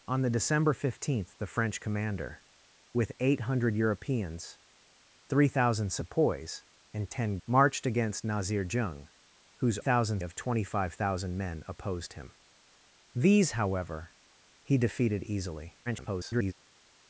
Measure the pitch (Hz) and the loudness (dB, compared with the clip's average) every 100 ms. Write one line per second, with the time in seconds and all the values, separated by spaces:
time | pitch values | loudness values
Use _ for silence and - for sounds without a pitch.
0 | - 131 127 117 - 151 156 131 135 - | -2 0 2 2 2 2 2 2 -2 -2
1 | - 123 92 - 101 - 113 - 110 104 | -2 -2 -4 -8 -6 -2 -2 -2 -2 -2
2 | 107 95 67 - _ _ _ _ _ 120 | -2 -4 -6 -10 _ _ _ _ _ -2
3 | 113 - 131 143 117 127 117 107 110 104 | -2 0 0 2 0 2 2 2 2 0
4 | - 127 90 82 - - _ _ _ _ | -2 -2 -2 -6 -12 -18 _ _ _ _
5 | _ _ _ 135 143 131 123 110 101 - | _ _ _ 4 4 4 2 2 -2 -4
6 | 78 - 143 71 80 - - _ _ 107 | -2 2 2 2 -6 -12 -16 _ _ -6
7 | 98 - 110 95 - 127 143 - 131 113 | -6 -2 -2 -2 2 4 4 2 -2 0
8 | 113 - 110 104 95 104 90 120 104 71 | -2 -2 -2 -2 0 -2 0 -2 -2 -6
9 | 73 _ _ _ _ _ 123 101 135 123 | -16 _ _ _ _ _ 0 2 2 2
10 | 107 104 87 - 127 117 101 104 90 - | 2 0 -4 -6 -2 -2 0 -2 -2 -2
11 | 101 92 95 90 95 80 - 92 104 90 | -2 0 -2 -4 -4 -6 -10 -10 -6 -6
12 | - - 64 - _ _ _ _ _ _ | -8 -14 -16 -20 _ _ _ _ _ _
13 | _ 123 160 208 175 117 101 95 87 80 | _ 2 6 6 4 2 0 0 -4 -8
14 | 82 _ _ _ _ _ - 135 117 - | -10 _ _ _ _ _ 0 2 2 2
15 | 120 101 - 104 90 78 80 _ 120 113 | 0 0 -2 -4 -4 -6 -10 _ -8 -6
16 | - 95 - 120 98 - _ _ _ _ | -4 -4 -2 0 0 -4 _ _ _ _